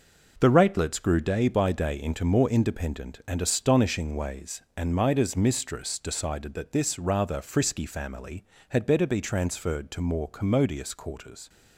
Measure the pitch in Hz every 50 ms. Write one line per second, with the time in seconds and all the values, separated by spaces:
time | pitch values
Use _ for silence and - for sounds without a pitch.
0 | _ _ _ _ _ _ _ - 135 123 123 165 196 196 196 95 82 76 - -
1 | - 95 87 82 78 95 95 107 120 123 - 104 98 92 90 - 85 76 71 71
2 | 71 78 78 - 92 87 95 117 135 - 117 117 107 104 80 - 92 80 71 -
3 | 64 64 - - - - 90 85 87 - - - _ 131 131 131 113 90 - -
4 | 80 76 76 73 73 69 67 67 69 - - - _ _ _ - 85 85 85 92
5 | 110 135 143 139 120 87 - 92 101 127 127 - - - 73 - - - - -
6 | - 85 - - - 82 76 73 71 76 71 - 78 _ - 147 147 - - -
7 | 87 92 98 101 101 87 76 69 - - - 143 143 - - - 80 76 - -
8 | 69 67 65 64 65 65 80 104 _ _ _ - - _ - 123 123 139 151 160
9 | 175 135 131 101 - - - 95 90 87 - - - 90 78 73 69 - - -
10 | 90 87 82 80 76 - - - 101 98 110 135 143 101 78 69 64 - - -
11 | - 85 73 - - 65 60 - - - _ _ _ _ _